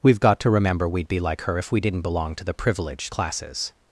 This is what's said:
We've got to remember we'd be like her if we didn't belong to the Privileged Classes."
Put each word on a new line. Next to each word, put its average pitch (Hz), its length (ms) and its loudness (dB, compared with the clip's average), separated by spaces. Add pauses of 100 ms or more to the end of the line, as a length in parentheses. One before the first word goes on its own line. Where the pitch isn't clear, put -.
We've 127 160 6
got 104 200 6
to 127 100 2
remember 92 400 2
we'd 87 180 -2
be 92 120 -2
like 82 220 -4
her 87 180 -2
if - 120 -6
we 113 80 2
didn't 95 220 -2
belong 82 340 -2
to - 80 -14
the 90 120 -6
Privileged - 580 -4
Classes." - 640 -6 (200)